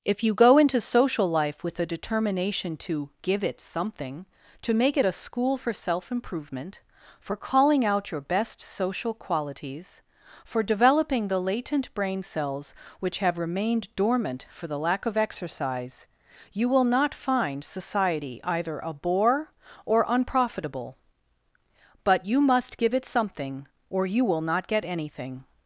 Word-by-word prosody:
If 205 +2 -1
you 220 -1 +3
go 240 +5 +9
into 275 -5 +6
social 240 -4 +3
life 155 -1 -1
with 170 0 -6
a 170 - +1
determination 185 0 -2
to 150 -5 -5
give 195 +2 0
it - - -3
something, 165 -3 -6 0.4
to 230 - +1
make 260 +6 +3
it 270 - +4
a 190 - +3
school 255 +7 -2
for 250 -2 -3
self 180 0 -3
improvement, 165 - -7 0.4
for - - -6
calling 270 0 +4
out 200 -2 0
your 155 - -4
best 185 +10 -2
social 195 +5 -3
qualities, 150 -4 -6 0.4
for 225 -1 -1
developing 245 +2 +4
the 190 -1 0
latent 245 +9 -2
brain 190 -2 -2
cells, 145 -5 -5 0.2
which 185 -2 -3
have 175 -3 +1
remained 195 +5 -1
dormant 200 - 0
for 170 - -10
the 145 -2 -5
lack 175 +8 0
of 220 -2 -2
exercise, 135 - -3 0.5
you 235 +5 0
will 260 -1 +5
not 260 +4 +2
find 225 - -1
society 175 - -2
either 170 -4 -3
a 165 - -6
bore 210 - +1 0.4
or 225 +1 +4
unprofitable. 250 0 -1 1.1
But 190 -2 +5
you 230 +8 +1
must 255 -3 +3
give 230 +1 +2
it 260 0 0
something, 140 - -3 0.2
or 190 0 0
you 230 +7 +2
will 165 -7 +1
not 165 +3 -1
get 215 -3 0
anything. 145 -6 -7
195 Hz, 150 wpm, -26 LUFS, 165-235 Hz, 1.1 s, go